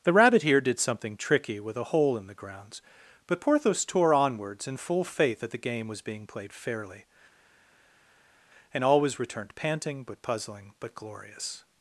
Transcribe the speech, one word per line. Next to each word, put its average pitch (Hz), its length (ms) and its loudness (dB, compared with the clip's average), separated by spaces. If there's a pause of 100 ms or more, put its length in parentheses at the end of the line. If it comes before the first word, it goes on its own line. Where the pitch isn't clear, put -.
The 175 100 4
rabbit 226 280 8
here 139 200 6
did 127 180 0
something 110 360 -4
tricky 113 440 0
with 110 180 -8
a 120 80 -6
hole 143 320 2
in 98 80 -10
the 98 80 -16
grounds, 98 480 -16 (460)
but 175 120 -2
Porthos 294 460 2
tore 170 280 4
onwards 110 540 0
in 135 100 -8
full 175 260 -2
faith 143 380 0
that 151 100 -8
the 123 80 -10
game 113 300 -6
was 110 140 -10
being 107 240 -10
played 98 280 -14
fairly, 104 520 -10 (1700)
and 131 80 -2
always 139 380 4
returned 113 340 -6
panting 156 480 -4
but 113 180 -14
puzzling 104 600 -6
but - 160 -12
glorious. 104 680 -12 (160)